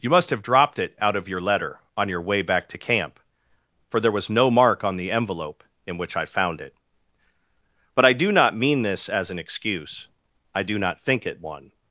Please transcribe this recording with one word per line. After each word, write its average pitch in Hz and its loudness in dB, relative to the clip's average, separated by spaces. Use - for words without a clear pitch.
You 117 -4
must 170 4
have 117 -2
dropped 131 4
it 90 -4
out 104 2
of 95 -4
your 92 -6
letter 87 -2
on 104 -2
your 90 -4
way 98 0
back 90 -2
to - -14
camp, 95 -4
for 113 -2
there 113 2
was 104 -4
no 123 4
mark 117 4
on 95 -2
the 90 -6
envelope 95 -4
in 90 -8
which 85 -6
I 80 -2
found 87 -2
it. 69 -14
But 127 4
I 127 6
do 160 0
not 135 4
mean 135 0
this 101 -4
as 95 -2
an 90 -8
excuse, 87 -8
I 98 -2
do 104 -4
not 90 -2
think 131 -2
it 76 -10
one. 73 -14